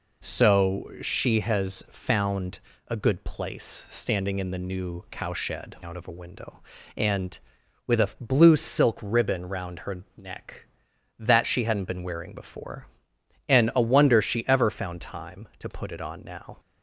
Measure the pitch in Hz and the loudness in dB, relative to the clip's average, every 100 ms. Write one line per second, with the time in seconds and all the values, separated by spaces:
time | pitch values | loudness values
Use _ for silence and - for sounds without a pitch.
0 | _ _ - - 113 101 95 95 - 95 | _ _ -2 4 6 6 4 0 -6 -8
1 | - - 127 110 101 104 98 - - - | -4 -2 2 0 2 0 0 -2 -4 -10
2 | - 110 101 98 90 - - _ _ 113 | -2 0 0 -2 -4 -10 -18 _ _ 0
3 | 117 92 - - 92 104 - - - - | 0 0 -4 -6 -8 -6 -6 -6 -6 -4
4 | - 104 98 98 92 90 90 92 90 87 | 0 0 0 -2 -2 -4 -4 -4 -4 -6
5 | - - 87 90 - 80 - - 87 85 | -10 -8 -4 -4 -4 -6 -10 -14 -12 -10
6 | 85 87 87 - - - - - - - | -12 -12 -14 -14 -16 -16 -20 -20 -18 -2
7 | 107 98 92 - _ _ _ _ - 113 | 0 0 -2 -8 _ _ _ _ 0 2
8 | 104 - 117 135 170 156 - - 123 - | 2 -2 -2 8 8 8 4 4 4 2
9 | 104 117 101 92 90 92 90 87 - 92 | 0 0 2 -2 -4 -6 -6 -8 -8 -8
10 | - - 95 92 - - _ _ _ _ | -12 -18 -14 -14 -14 -20 _ _ _ _
11 | _ _ 110 113 - - 113 104 92 90 | _ _ 4 4 4 -2 0 -2 -2 -6
12 | 90 85 90 98 - - - - - _ | -6 -8 -10 -14 -14 -14 -12 -12 -14 _
13 | _ _ _ _ - 131 113 131 117 131 | _ _ _ _ 2 4 4 2 4 6
14 | 147 117 - 117 123 131 113 - 92 87 | 6 6 4 -2 0 2 2 0 -8 -8
15 | - 85 82 92 - _ - - - 82 | -10 -10 -10 -14 -18 _ -10 -8 -8 -8
16 | 80 85 90 90 - 101 _ _ | -8 -10 -12 -12 -14 -18 _ _